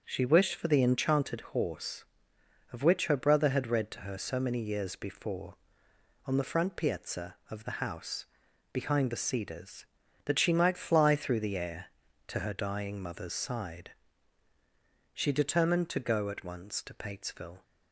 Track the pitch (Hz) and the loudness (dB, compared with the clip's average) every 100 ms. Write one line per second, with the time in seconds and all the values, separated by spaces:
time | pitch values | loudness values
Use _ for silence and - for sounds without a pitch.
0 | - - 127 160 196 - 160 147 123 127 | -8 -2 6 6 6 -2 4 6 6 4
1 | - 151 - 113 - 127 92 80 - - | 4 2 2 -6 -4 -2 -2 -4 -10 -12
2 | - _ _ _ _ _ _ 117 143 185 | -16 _ _ _ _ _ _ 2 4 4
3 | - 139 147 147 151 135 117 117 107 - | 2 2 4 4 4 2 2 0 -2 -8
4 | 98 95 - 127 131 120 107 104 95 - | -8 -8 -4 -2 0 -2 -2 -2 -4 -6
5 | 101 - 107 92 87 - _ _ _ _ | -8 -6 -6 -6 -8 -14 _ _ _ _
6 | _ _ - 135 131 165 180 - 156 90 | _ _ -2 0 2 0 0 0 -2 -2
7 | - - 87 - _ 107 - - 120 82 | -6 -8 -8 -12 _ -10 -8 -4 -4 -4
8 | - - - _ _ _ _ 127 - 143 | -8 -10 -12 _ _ _ _ -6 0 2
9 | 131 117 - 123 101 82 95 - - _ | 2 0 -2 -2 -4 -10 -12 -18 -20 _
10 | _ _ - 143 - 170 175 180 - 165 | _ _ -2 2 4 4 4 2 4 6
11 | 151 147 - 113 104 95 87 85 - _ | 6 4 2 0 0 -2 -4 -6 -14 _
12 | _ _ - 107 107 101 101 101 101 101 | _ _ -8 -6 -4 -4 -4 -2 -4 -6
13 | 92 85 90 - - 120 92 85 - - | -8 -8 -8 -8 -6 -6 -6 -10 -16 -20
14 | _ _ _ _ _ _ _ _ _ _ | _ _ _ _ _ _ _ _ _ _
15 | _ - - 139 143 170 165 175 170 143 | _ -4 0 2 2 2 2 2 0 -4
16 | 120 110 101 101 92 87 98 - - 107 | -2 -2 -2 -6 -10 -10 -8 -10 -10 -10
17 | 104 101 - - 87 92 _ _ _ | -10 -8 -12 -12 -14 -14 _ _ _